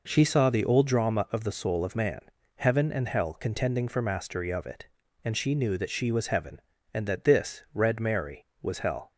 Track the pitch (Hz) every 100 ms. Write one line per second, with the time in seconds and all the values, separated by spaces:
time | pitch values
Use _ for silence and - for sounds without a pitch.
0 | - - 151 156 131 117 - 123 139 123
1 | 113 110 - 113 110 - - 85 90 113
2 | 107 - - _ _ _ 127 131 151 135
3 | 120 117 82 - 120 107 127 123 120 127
4 | 117 95 - 92 87 87 64 - - _
5 | _ _ 117 110 139 147 117 92 98 -
6 | 123 113 - 90 73 - _ _ _ 110
7 | 104 92 - 135 - - - 110 110 110
8 | 113 107 73 71 _ _ 92 90 95 64
9 | -